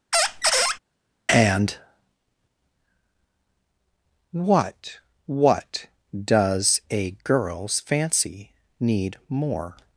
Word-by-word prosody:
And 100 Hz, -3 st, +3 dB, 2.6 s
what 180 Hz, +2 st, -1 dB, 0.3 s
what 140 Hz, 0 st, 0 dB, 0.4 s
does 100 Hz, -1 st, +3 dB
a 100 Hz, -5 st, -3 dB
girl's 105 Hz, -6 st, -1 dB
fancy 145 Hz, -, -1 dB, 0.3 s
need 100 Hz, -6 st, -2 dB
more? 135 Hz, -11 st, -5 dB
110 Hz, 55 wpm, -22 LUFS, 95-140 Hz, 2.6 s, And